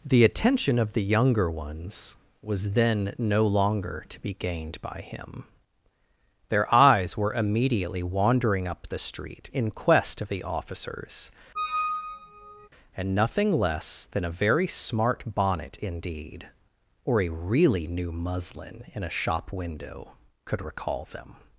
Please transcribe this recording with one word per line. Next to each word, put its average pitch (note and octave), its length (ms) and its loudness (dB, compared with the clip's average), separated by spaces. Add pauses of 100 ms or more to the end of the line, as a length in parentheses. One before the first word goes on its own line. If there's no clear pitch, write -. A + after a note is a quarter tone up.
The B2 200 6
attention C#3 560 4
of G#2+ 140 0
the G#2+ 100 0
younger G#2+ 480 4
ones D#2+ 640 -8 (260)
was G2+ 300 -2
then G#2+ 480 2
no A2 260 4
longer G2 640 2
to - 100 -8
be G2+ 140 -4
gained D#2+ 480 -6
by - 240 -8
him. - 380 -12 (1040)
Their G#2 240 2
eyes A#2 420 6
were G#2+ 200 0
immediately G#2 680 0
wandering G2 680 2
up F2 200 -8
the F2+ 100 -4
street - 560 -8
in A#2 160 0
quest - 500 4
of G#2+ 100 -6
the G2 120 -4
officers, - 880 -6 (1700)
and F#2+ 180 -2
nothing G3 380 0
less F2+ 580 -2
than G2 140 -2
a E2+ 60 -2
very A2 360 2
smart - 600 -2
bonnet, F#2+ 560 -2
indeed, E2 640 -8 (560)
or A#2+ 160 4
a F2+ 80 2
really F2+ 580 2
new F2 260 -4
muslin F2 720 -6 (100)
in G2 100 -4
a E2 60 -6
shop - 420 -2
window, E2+ 600 -8 (340)
could - 160 -2
recall - 440 -4
them. - 300 -14 (220)